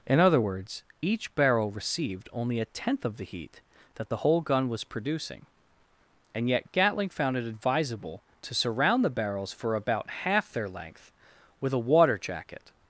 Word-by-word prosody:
In 135 +5 +4
other 175 -7 +7
words, 95 -2 -4 0.2
each 215 +7 -2
barrel 120 -8 +4
received 105 - -4
only 120 -1 -2
a 110 - -1
tenth 260 - -3
of 110 - -4
the 95 - -7
heat 85 -5 -13 0.3
that - - -8
the - - -3
whole 165 +3 +3
gun 130 -4 +1
was 115 -2 -4
producing; 145 +7 -6 0.9
and 115 +3 -1
yet 125 - 0
Gatling 205 +1 +3
found 130 -6 -1
it 120 - -4
advisable 115 +1 -2 0.2
to - - -9
surround 140 - +3
the - - +3
barrels 100 -4 -4
for 115 -2 -3
about 105 -1 -2
half 200 +3 0
their 110 -4 -3
length 85 -4 -14 0.5
with 135 0 -1
a 130 - +2
water 155 +8 +6
jacket. - - -10
125 Hz, 170 wpm, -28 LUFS, 110-160 Hz, 0.9 s, other